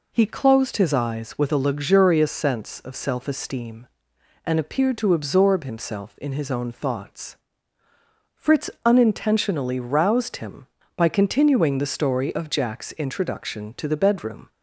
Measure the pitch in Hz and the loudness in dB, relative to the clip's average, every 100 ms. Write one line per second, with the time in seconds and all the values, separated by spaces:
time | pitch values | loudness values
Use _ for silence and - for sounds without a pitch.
0 | _ - 214 - 269 269 262 - 151 135 | _ 0 0 2 4 4 2 0 2 2
1 | 117 113 113 - 147 147 139 143 143 196 | 0 -4 -8 -2 0 2 0 -2 2 4
2 | 185 160 151 - 147 117 101 - 131 - | 6 4 2 0 -2 -2 -6 -14 -14 -8
3 | - 123 - 135 - 127 117 113 123 _ | -4 -4 -4 -8 -6 -8 -8 -14 -20 _
4 | _ _ _ _ - 160 151 - 262 233 | _ _ _ _ -2 -2 0 0 0 2
5 | 208 165 143 185 196 190 139 113 - 104 | 2 0 2 4 4 2 -4 -10 -8 -8
6 | 101 _ 143 135 139 123 123 - 143 110 | -10 _ -6 -4 -2 -4 -4 -4 -4 -4
7 | 98 - - - _ _ _ _ _ _ | -8 -16 -18 -18 _ _ _ _ _ _
8 | _ _ _ _ - 302 - - 233 247 | _ _ _ _ 2 2 2 -2 4 6
9 | 233 202 214 214 - 160 127 127 120 147 | 4 2 0 0 0 -2 -2 -4 -2 0
10 | 180 240 233 - 107 - - _ _ - | 2 0 -2 -10 -12 -12 -20 _ _ 0
11 | 170 202 196 - 294 262 151 135 139 - | 2 4 2 4 4 4 2 0 -4 -2
12 | 143 127 139 165 156 - 120 110 - - | 0 0 -2 -4 -4 -4 -4 -6 -14 -6
13 | 139 - 170 104 - 107 104 - 147 151 | -6 -4 -4 -4 -8 -8 -10 -8 -4 2
14 | 196 - 110 110 131 _ | 2 2 -6 -10 -20 _